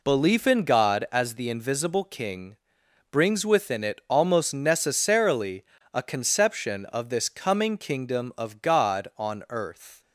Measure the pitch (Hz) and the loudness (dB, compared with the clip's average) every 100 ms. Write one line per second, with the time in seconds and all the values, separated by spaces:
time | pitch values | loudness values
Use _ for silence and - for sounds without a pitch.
0 | - 139 160 220 262 247 151 117 107 101 | 2 4 4 4 4 2 4 4 4 2
1 | - 123 120 113 120 117 120 139 170 190 | 0 -2 -2 -6 -6 -4 -4 -2 -2 -2
2 | 190 - 110 92 92 104 _ _ _ _ | -4 -8 -8 -8 -12 -20 _ _ _ _
3 | _ 143 180 214 214 208 - 117 104 - | _ 2 2 2 2 2 2 -4 -4 -6
4 | _ 131 175 175 151 139 147 165 147 131 | _ 2 4 2 2 -2 0 2 0 0
5 | - 220 214 127 98 95 _ _ _ 123 | 2 4 4 0 -2 -8 _ _ _ -6
6 | - 135 120 - 214 - 120 101 98 117 | -4 -4 -2 2 2 0 -6 -6 -6 -8
7 | 120 120 - - 185 202 220 214 - 135 | -4 -2 -2 -4 -2 0 0 -4 -6 -6
8 | 127 123 123 - 113 107 160 165 107 95 | -2 -4 -4 -8 -10 -4 0 2 2 -2
9 | - - 107 104 - 117 92 - - - | -6 -8 -6 -6 -8 -8 -8 -10 -20 -20
10 | _ | _